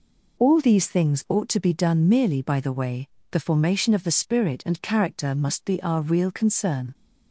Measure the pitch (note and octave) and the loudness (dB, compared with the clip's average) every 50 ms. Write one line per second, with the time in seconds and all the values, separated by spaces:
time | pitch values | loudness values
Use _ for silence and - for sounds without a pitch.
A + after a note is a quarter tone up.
0 | _ _ _ _ _ _ _ _ A#3+ C4+ D#4+ E4 C#4 B3 G#3+ G3 - - - F3+ | _ _ _ _ _ _ _ _ 4 4 4 4 4 4 4 4 2 0 0 0
1 | E3 D3+ C#3+ C#3 - _ E3+ G#3 G#3+ - - G#3 - F3+ E3 - F3+ E3+ E3 D#3+ | 2 2 0 -2 -2 _ -2 -2 -2 -2 -4 0 0 0 0 0 0 2 2 4
2 | D#3+ F3 A3+ C4 C4 G3 C#3+ C3+ C3 - C#3+ C#3 C3+ C#3 C3 C3 C3 B2 B2 B2 | 4 4 4 4 2 0 0 -2 -2 -2 -4 -2 -2 -4 -4 -4 -4 -4 -6 -8
3 | C3 _ _ - _ _ - E3 - - D#3 D3+ D3+ E3+ G3 G3 - A#3 G#3+ F#3+ | -10 _ _ -20 _ _ -4 -4 -2 0 0 2 2 2 0 0 0 0 0 0
4 | - E3+ D#3+ - - _ A#3 A#3+ A3+ D#3+ B2+ - - E3+ F3 - - - G#3 A3 | 0 -2 -4 -4 -4 _ -2 0 0 -2 -4 -6 -4 -6 -6 -6 -4 -2 0 0
5 | G3 D#3+ - - D3 C#3 C3+ C#3+ C#3+ C#3+ - - _ - F#3+ - - E3+ E3 D#3+ | 0 -2 -4 -6 -4 -4 -2 -2 -2 -2 -4 -6 _ -4 -4 -4 -2 -2 -2 -2
6 | D3+ D3+ E3 F3 F3+ F#3 - - A3+ G#3+ - - - F#3 C#3+ C3 B2+ B2 - _ | 0 0 0 0 0 -2 -2 -2 -2 -2 0 0 -2 -2 -2 -2 -6 -8 -12 _
7 | _ _ _ _ _ _ | _ _ _ _ _ _